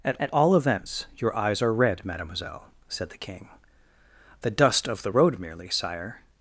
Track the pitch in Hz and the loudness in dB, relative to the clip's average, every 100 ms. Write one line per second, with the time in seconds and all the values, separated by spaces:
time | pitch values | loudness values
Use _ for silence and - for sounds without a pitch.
0 | - - 143 151 160 185 139 104 - - | -4 -4 0 4 6 6 4 0 -2 -12
1 | - - 113 113 104 101 117 113 123 90 | -12 -2 -2 0 -2 2 2 4 2 2
2 | 95 85 82 87 87 - - _ _ - | -6 -8 -8 -8 -10 -12 -18 _ _ -8
3 | 87 - - 92 - - _ _ _ _ | -8 -8 -14 -14 -18 -20 _ _ _ _
4 | _ _ - - 120 104 139 - - 107 | _ _ -20 -6 -4 4 4 4 -4 -4
5 | 104 113 170 107 85 82 92 - 90 85 | 0 4 4 2 -10 -12 -6 -6 -4 -6
6 | 95 - _ _ | -10 -12 _ _